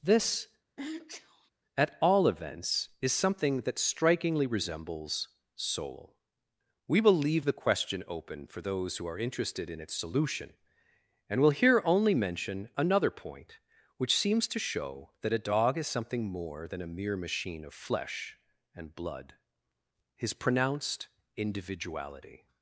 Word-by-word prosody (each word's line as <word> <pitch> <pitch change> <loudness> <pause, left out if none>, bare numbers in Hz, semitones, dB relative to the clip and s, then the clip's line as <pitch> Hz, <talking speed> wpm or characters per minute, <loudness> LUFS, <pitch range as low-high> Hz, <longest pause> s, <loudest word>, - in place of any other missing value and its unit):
This, 215 +6 +4 1.3
at - - +3
all 190 +3 +7
events, - - -1
is 130 -1 +2
something 150 -9 +2
that - - -3
strikingly 165 -3 +3
resembles 80 -8 -3 0.3
"soul." - - -5 0.7
We 165 - +5
will 210 -4 +8
leave 155 0 +1
the 140 - +3
question - - 0
open 70 -2 -9
for - - -11
those 95 -2 -3
who 85 - -8
are 85 0 -6
interested 120 -6 -4
in 80 -1 -9
its 80 - -8
solution, 140 - -2 0.8
and 130 - 0
will 150 +1 +8
here 240 - +6
only 200 +5 +5
mention 100 +2 -3
another 185 +7 +3
point, 450 0 -15 0.4
which - - +4
seems 220 +2 +3
to 230 -1 -2
show 70 0 -5
that 110 - -2
a 115 -1 0
dog 115 +8 +3
is 155 - -2
something 120 -2 -3
more 85 -5 -7
than 90 - -8
a 85 -1 -9
mere 100 +2 -3
machine 85 -2 -4
of 70 - -15
flesh - - -5 0.4
and 80 -2 -14
blood 85 -1 -9 0.8
his - - -3
pronounced 130 +3 0 0.3
individuality. 95 -8 -7
115 Hz, 140 wpm, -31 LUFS, -, 1.3 s, will